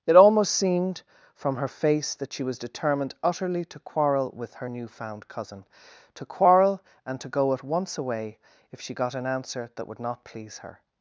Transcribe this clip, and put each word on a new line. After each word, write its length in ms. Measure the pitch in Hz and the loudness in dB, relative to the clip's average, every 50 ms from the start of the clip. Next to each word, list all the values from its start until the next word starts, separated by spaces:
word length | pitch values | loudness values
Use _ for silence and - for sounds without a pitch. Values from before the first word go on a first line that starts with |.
| _ | _
It 100 | - 165 | 10 10
almost 380 | 180 196 208 220 214 202 - - | 10 10 10 8 4 2 2 0
seemed, 500 | - 196 185 180 175 180 185 180 - _ _ _ _ _ _ _ | 0 0 2 2 2 0 -2 -4 -8 _ _ _ _ _ _ _
from 240 | _ - 139 135 | _ -4 -4 -2
her 100 | 120 135 | -2 -6
face, 480 | 127 - - - 151 151 151 151 - - | -6 -4 0 2 2 2 2 0 -6 -8
that 180 | _ 139 - - | _ -10 -10 -6
she 100 | - 131 | -6 -4
was 140 | 131 123 | -6 -4
determined 580 | - 123 123 - - - 151 147 143 139 135 - _ | -6 -10 -12 -10 -4 -2 0 0 0 -2 -6 -8 _
utterly 440 | - 175 175 - 190 180 180 175 170 | -2 -2 -2 -2 -4 -4 -4 -4 -6
to 140 | _ - 151 | _ -14 -20
quarrel 520 | _ - - 160 151 143 139 135 131 123 - | _ -8 -2 0 2 2 2 0 0 -4 -6
with 200 | 120 120 110 - | -10 -10 -10 -10
her 140 | - 131 | -12 -10
new 200 | 123 120 120 120 | -10 -8 -10 -12
found 400 | 110 - - 117 110 107 104 - | -12 -12 -12 -12 -12 -12 -14 -16
cousin, 380 | _ - 120 107 - 101 98 98 _ _ - - - - - _ _ _ | _ -10 -10 -10 -10 -12 -18 -18 _ _ -20 -20 -20 -20 -20 _ _ _
to 120 | - 139 | -16 -16
quarrel 560 | _ - - 190 180 180 185 190 196 196 185 _ _ _ _ _ | _ -2 2 6 6 8 8 6 4 0 -4 _ _ _ _ _
and 140 | 127 131 131 | -10 -10 -8
to 80 | - | -8
go 260 | 135 - 143 139 135 131 | -4 -2 0 0 0 0
at 100 | 123 - | -2 -4
once 340 | 135 156 175 190 - - | -4 -4 -4 -4 -6 -8
away 400 | - 139 127 117 110 110 107 107 _ _ _ _ _ _ _ | -8 -6 -4 -4 -6 -6 -10 -12 _ _ _ _ _ _ _
if 100 | - - | -18 -16
she 120 | - - 123 | -14 -14 -6
got 220 | 131 127 123 123 | -6 -6 -4 -4
an 120 | 131 127 | -6 -6
answer 440 | 131 131 131 127 - - 127 117 117 _ | -6 -6 -6 -8 -10 -10 -10 -12 -10 _
that 120 | - - | -12 -12
would 120 | - 110 - | -12 -12 -10
not 240 | 120 120 120 _ _ | -8 -8 -8 _ _
please 360 | - - 113 110 107 - - | -16 -16 -14 -14 -14 -18 -16
her. 220 | - 90 - _ _ _ _ _ | -18 -18 -18 _ _ _ _ _